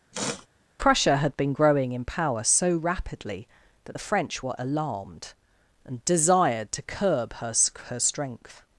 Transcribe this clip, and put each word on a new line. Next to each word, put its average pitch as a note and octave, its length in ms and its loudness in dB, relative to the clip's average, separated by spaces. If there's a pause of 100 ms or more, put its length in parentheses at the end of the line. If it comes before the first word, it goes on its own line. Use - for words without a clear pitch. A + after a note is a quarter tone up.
(800)
Prussia D#3+ 360 6
had C#3+ 200 0
been C#3 160 0
growing C#3+ 400 4
in B2 140 -4
power C3+ 360 -2
so - 300 2
rapidly D#3+ 760 -4 (340)
that - 120 -14
the - 120 -10
French E3+ 400 -2
were C3 160 -6
alarmed, B2+ 720 -6 (540)
and B2 160 -10
desired E3 720 2
to - 100 -8
curb D3 520 -2
her A#2 180 -6 (340)
her B2 140 -8
strength. - 640 -6 (140)